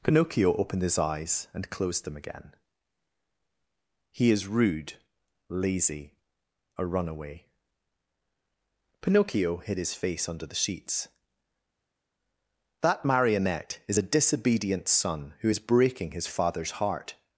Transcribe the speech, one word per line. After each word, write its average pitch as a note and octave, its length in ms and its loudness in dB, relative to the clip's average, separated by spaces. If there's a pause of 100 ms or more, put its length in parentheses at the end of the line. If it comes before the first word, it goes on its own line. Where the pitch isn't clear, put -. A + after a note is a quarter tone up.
Pinocchio D3+ 520 4
opened F#2+ 260 -2
his F2+ 160 0
eyes D#2 560 -2
and F2 160 -8
closed - 360 -4
them D2+ 120 -8
again. - 380 -14 (1500)
"He A#2+ 220 4
is G2 160 2
rude, G2 480 0 (520)
lazy, F2 680 -2 (600)
a F#2 120 -4
runaway." D#2+ 580 -4 (1600)
Pinocchio C#3+ 560 2
hid F#2 200 -4
his F2 160 -4
face - 340 -4
under D#2+ 200 -8
the D2 100 -8
sheets. - 500 -4 (1700)
"That D#3+ 260 2
Marionette G#2+ 840 2
is G#2 100 0
a G2+ 140 0
disobedient A2+ 800 2
son D2+ 540 -2
who A2 80 2
is G#2+ 120 2
breaking A#2+ 520 2
his E2+ 160 -8
father's E2+ 520 -4
heart!" G2+ 380 -4 (200)